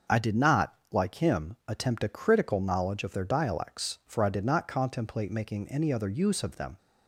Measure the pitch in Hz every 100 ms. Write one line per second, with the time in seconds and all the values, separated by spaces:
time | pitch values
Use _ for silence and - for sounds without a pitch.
0 | - 117 113 107 147 123 76 _ _ 104
1 | 92 - 165 90 78 110 - 110 127 113
2 | 107 - - 220 - 101 95 92 92 104
3 | 98 101 95 135 143 85 - - - -
4 | _ - 101 101 107 160 - 135 131 131
5 | 113 113 101 107 107 107 101 175 160 120
6 | 104 110 202 190 87 - 67 - _ _